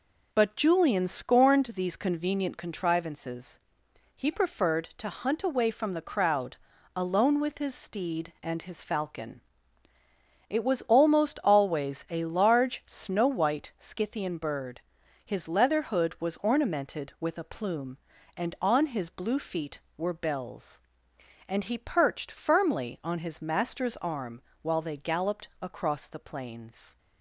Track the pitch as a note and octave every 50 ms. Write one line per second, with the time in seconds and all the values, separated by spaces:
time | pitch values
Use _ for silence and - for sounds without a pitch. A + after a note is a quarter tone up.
0 | _ _ _ _ _ _ _ G#3+ G#3+ G3+ _ - - D#4 F4 F#4+ F4+ C#4+ G#3+ F#3
1 | F#3 F3+ - - - - B3 B3 C4 C4+ C#4 C#4 C4 - F#3+ F#3+ F#3 F3+ - -
2 | - F#3+ F3 D#3+ E3+ F#3 G3 G3 F#3+ F3 - - - F3 D#3+ - - F3 F3 F3
3 | E3 D#3+ D3 - - C3 B2 B2 B2 - - _ _ _ _ _ _ _ _ _
4 | _ _ _ _ - D4 D#4+ - G4 - - - G3+ E3 D#3+ D#3+ D#3+ - - -
5 | - G3+ - - - C4 D4+ D#4+ - F4+ C4+ B3+ A#3 A3+ A3 - A3+ G3+ F3+ E3
6 | - - - G#3 F#3 E3 D3+ C#3 B2 B2 - - - _ _ _ _ _ _ F#3
7 | F#3 F3+ F#3 G3 A#3 C#4+ D4 D4 D4 D4+ - - D4 C#4 C4 - - - - G#3
8 | F3+ E3+ D#3+ D#3+ E3 - _ _ - E3 E3 E3 - F#3 F3 - - - E3+ D3+
9 | D3+ D3 - - A2+ A2+ - - _ _ _ _ _ _ _ _ _ - _ _
10 | _ _ _ _ _ _ _ _ _ _ F#3+ A3+ G3+ B3+ C4 - - - A3+ B3+
11 | D4+ D4+ D4+ D4+ D4+ - - - - G3+ G#3 G#3 G3+ F#3+ E3+ D3+ C#3 C#3 C#3 -
12 | - - E3+ E3 E3 E3 E3 F3 G3 A3 A#3 A#3+ B3+ B3+ - - _ - - -
13 | - - F#3+ G3 A#3 C#4+ C4+ G#3 D#3 D3+ D3+ C#3+ - - _ _ - - - -
14 | G#3+ G#3 - A3+ G3 F#3 F3 D#3+ E3 D#3 D3 C#3 C3 B2+ B2 - _ _ _ _
15 | _ _ _ _ _ - G#3 F#3 - D#3+ E3 G3 A#3 C#4 D#4 D#4 D4 - A3 F3
16 | E3 E3 - - E3+ E3+ - - - G#3+ B3+ D4+ D4+ G#3 D#3+ C#3+ C3+ - - D#3
17 | C#3 - _ _ E3 E3 - E3+ D#3+ _ - - A3 G3 E3+ D3 C3+ C3 C3 _
18 | _ _ _ - - _ _ - F3 E3+ - _ - G3 A3+ C4+ D#4+ C#4+ A#3+ A3
19 | E3+ E3 _ - F3+ A3 B3+ C#4 - - - E3+ D3 C#3+ - - _ _ _ -
20 | D#3+ F3 E3+ E3 - D#3+ D3 C3+ B2+ A2+ A2+ A2+ - - - - _ _ _ _
21 | _ _ _ _ - - - _ - - F#3+ G#3 F#3+ G3+ A#3+ A#3 _ - - F4
22 | D#4+ A#3 - - - - - - - - D4+ F#4+ G4+ E4 A3 C#3+ B2 A#2+ C3+ _
23 | - E3 F3 E3 E3 F3 D3+ - D#3+ D#3 D#3 F3 A#3 - - - B3+ A#3+ - -
24 | - F3 D#3+ C#3+ B2+ A#2+ A#2 B2 _ _ _ _ - D#3 D#3+ D#3+ D#3 E3 D3+ C#3+
25 | _ E3 D#3+ E3+ F#3 G3+ G#3 - - - _ _ - F3+ - - - D#3 D3 C#3+
26 | - - - D#3 _ - - C#3 C3 A#2+ A2+ A#2 A2+ A2+ - - - - - _
27 | _ _ _ _